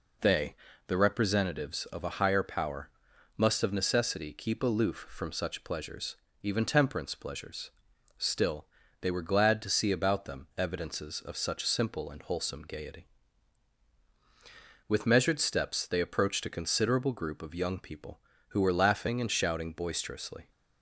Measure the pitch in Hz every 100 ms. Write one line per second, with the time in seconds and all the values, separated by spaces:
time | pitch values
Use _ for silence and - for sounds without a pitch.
0 | _ _ 104 85 73 - - - - 92
1 | 101 - 104 101 92 76 73 - - 87
2 | 90 - 98 98 - - 76 71 - _
3 | _ _ _ - 110 - 104 98 - 120
4 | 120 - 76 - - - 127 110 104 -
5 | - - 82 - 85 - - 82 - -
6 | - - _ _ 101 101 113 147 135 87
7 | 71 - 71 71 - - - _ _ _
8 | _ _ - - 95 76 - _ _ _
9 | 92 90 82 98 110 110 101 - 104 90
10 | 95 101 - 67 - - 92 80 80 -
11 | 76 - - - - 82 - - 113 -
12 | 76 76 - 85 - 73 - 78 73 71
13 | - _ _ _ _ _ _ _ _ _
14 | _ _ _ _ - - - - _ 104
15 | 113 120 131 156 - 90 71 - - 90
16 | 85 - 98 - - - 85 - 110 127
17 | 135 117 80 76 78 82 90 92 - 78
18 | - 82 _ _ _ 104 95 90 98 104
19 | - 120 120 - 87 82 82 80 85 80
20 | - 67 - - - _ _ _